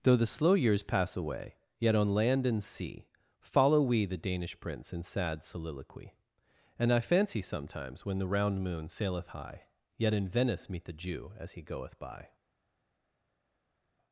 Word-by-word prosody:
Though 125 -1 +8
the 115 -2 +3
slow 165 +9 +4
years 110 - +4
pass 95 -3 0
away, 80 -5 -5 0.2
yet 115 -1 +4
on 105 -1 +3
land 125 +5 +3
and 110 -4 +1
sea, - - -8 0.3
Follow 150 +3 +5
we 120 -6 +3
the 95 -1 -5
Danish 90 0 -4
Prince - - -8
in 85 -1 -5
sad 80 -5 -3
soliloquy; 80 -6 -10 0.6
And 120 +1 +3
I 120 - +6
fancy 175 - +2
sometimes 70 -6 -8
when 95 -1 -2
the 95 - -1
round 100 0 +1
moon 85 -4 -5
saileth 90 -4 -3
high - - -12 0.3
Yet 110 -1 +4
in 100 -2 0
Venice 120 +1 +1
meet 90 -3 -8
the 85 - -9
Jew 85 +2 -7
as - - -9
he - - -12
goeth - - -9
by. - - -12
100 Hz, 165 wpm, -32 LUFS, 90-115 Hz, 0.6 s, Though